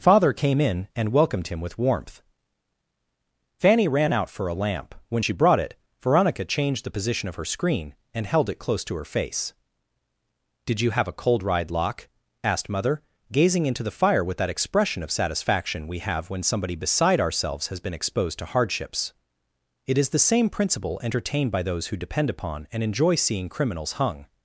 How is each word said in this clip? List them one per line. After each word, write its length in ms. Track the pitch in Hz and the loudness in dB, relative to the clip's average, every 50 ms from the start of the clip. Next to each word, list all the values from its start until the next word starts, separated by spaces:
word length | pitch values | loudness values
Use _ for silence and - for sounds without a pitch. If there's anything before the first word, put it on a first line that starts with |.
Father 320 | - 175 196 214 180 147 - | 8 8 8 8 6 4 2
came 260 | - - 139 135 143 | 2 0 2 4 4
in, 280 | 151 123 90 90 95 - _ | 2 2 0 -2 -4 -6 _
and 160 | 120 110 107 | -2 -2 2
welcomed 380 | 117 143 160 - - 95 82 - | 4 4 4 4 2 -4 -4 -4
him 120 | 87 80 | -6 -6
with 160 | 85 87 - | -6 -6 -4
warmth. 460 | - 120 131 117 78 - - - - _ _ _ _ _ _ _ _ _ _ _ _ _ _ _ _ _ _ _ _ _ _ _ _ _ _ _ | -2 0 0 0 0 -4 -10 -18 -20 _ _ _ _ _ _ _ _ _ _ _ _ _ _ _ _ _ _ _ _ _ _ _ _ _ _ _
Fanny 340 | _ - 185 220 240 214 | _ 4 6 6 6 4
ran 240 | 160 127 143 151 143 | 4 4 4 2 4
out 200 | 135 110 92 - | 2 0 0 -2
for 160 | - - 98 | -4 -4 -2
a 120 | 87 85 87 | -2 0 0
lamp; 360 | 101 104 95 73 - - - - - _ | 0 -2 -2 -4 -6 -10 -18 -20 -10 _
when 120 | 117 117 | -2 -2
she 140 | 110 - | 0 -2
brought 260 | 98 87 151 180 160 104 | 2 4 4 6 6 4
it, 180 | 78 - - _ _ _ _ _ | 2 -4 -8 _ _ _ _ _
Veronica 440 | - 127 139 170 202 175 - - 92 | 0 4 4 4 4 4 0 -2 -6
changed 400 | - - - 143 143 135 113 - | -4 -2 0 0 0 -2 -2 -6
the 140 | 101 - | -6 -6
position 340 | 107 95 117 117 - - 95 | -4 -2 -2 -2 -2 -4 -6
of 60 | 82 | -6
her 100 | - 80 | -6 -6
screen, 480 | - - - - 175 156 92 78 73 - _ _ _ - | -6 -4 -2 0 0 0 0 -2 -8 -14 _ _ _ -6
and 120 | 113 107 | -6 -4
held 240 | - - 160 131 104 | 2 2 2 2 2
it 80 | - _ | -2 _
close 260 | - - 113 95 - | -2 -2 -2 -2 -2
to 100 | - 92 | -4 -6
her 120 | 78 76 | -6 -6
face. 480 | - - 113 82 64 - - - - _ _ _ _ _ _ _ _ _ _ _ _ _ _ _ _ _ _ _ _ _ _ _ | -4 -2 -4 -2 -2 -4 -6 -8 -8 _ _ _ _ _ _ _ _ _ _ _ _ _ _ _ _ _ _ _ _ _ _ _
"Did 160 | - 120 107 | -4 0 2
you 80 | 117 117 | 0 2
have 180 | 104 123 107 95 | 2 0 -2 -2
a 80 | - | -4
cold 260 | - - 123 123 107 | -2 2 2 2 2
ride, 280 | 90 98 90 87 87 80 | 2 0 0 0 0 0
Locke?" 400 | 85 82 82 98 123 - - _ _ _ _ _ _ _ - | 0 0 0 0 -2 -6 -16 _ _ _ _ _ _ _ -2
asked 240 | 110 95 - - - | 0 0 0 -2 -4
mother, 320 | 101 98 98 123 151 147 _ _ _ _ _ _ | -4 0 0 0 -2 -2 _ _ _ _ _ _
gazing 320 | - 135 165 185 175 175 160 | 2 4 4 4 4 2 0
into 180 | 135 120 - | 0 -2 -2
the 160 | 117 107 - - | -4 -6 0 2
fire 240 | 180 202 185 110 | 2 2 4 2
with 140 | 87 90 90 | 0 -2 -2
that 140 | - 95 87 | -2 -2 -2
expression 520 | 85 - - - - 196 214 - - 90 | -2 -4 -6 0 2 0 0 2 -2 -6
of 80 | 82 78 | -6 -4
satisfaction 760 | - - 98 80 80 - - - 104 92 - - - 82 78 80 | -2 -2 -2 -2 -2 -2 0 0 0 0 0 -4 -6 -6 -6 -6
we 120 | 90 87 | -8 -6
have 280 | - 107 87 80 82 - | -4 -2 -4 -4 -4 -4
when 140 | 95 92 | -6 -4
somebody 340 | 90 - 123 107 92 90 90 | -2 -2 -2 -2 -2 -4 -4
beside 420 | 78 - - - - 165 180 190 - | -4 -2 -2 0 2 2 2 4 2
ourselves 500 | 92 82 - - - 80 71 73 - - | 2 0 0 -2 -4 -4 -4 -6 -6 -8
has 120 | 95 87 | -8 -6
been 140 | - 95 87 | -6 -6 -6
exposed 440 | 78 - - _ - 95 82 - - | -4 -6 -4 _ -2 -2 -2 -4 -8
to 60 | - | -10
hardships. 680 | - - 127 123 110 - - 76 - - - - - _ _ _ _ _ _ _ _ _ _ _ _ _ _ _ | -2 0 0 0 0 -2 -6 -6 -6 -6 -6 -8 -8 _ _ _ _ _ _ _ _ _ _ _ _ _ _ _
It 100 | - 131 | 0 2
is 140 | 135 139 - | 2 2 2
the 80 | - 147 | 2 0
same 320 | - - 226 240 233 202 | 2 4 4 2 2 2
principle 500 | - - 202 185 - 107 92 85 85 - | 0 0 0 0 0 -4 -2 -6 -6 -4
entertained 500 | - 117 - 123 - - - 147 143 120 | -4 -2 -2 -2 -2 -2 -2 0 0 0
by 100 | 101 92 | 0 0
those 240 | 87 92 90 85 82 | 0 0 -2 -2 -4
who 100 | - 107 | -4 -6
depend 320 | 87 87 - - 151 151 127 | -6 -6 -4 -2 0 0 0
upon 400 | - - - 85 76 76 76 - | -2 -4 -6 -6 -6 -6 -8 -8
and 140 | - 113 113 | -4 -2 -2
enjoy 300 | 110 98 110 151 175 175 | -2 0 2 2 2 2
seeing 340 | - - - 113 95 92 87 | 2 0 -2 -2 -2 -4 -6
criminals 440 | - - 147 120 90 80 78 - | -4 -2 -2 -2 -2 -4 -6 -6
hung. 340 | - - 139 117 78 73 71 _ _ _ | -2 -2 -2 -2 -2 -6 -14 _ _ _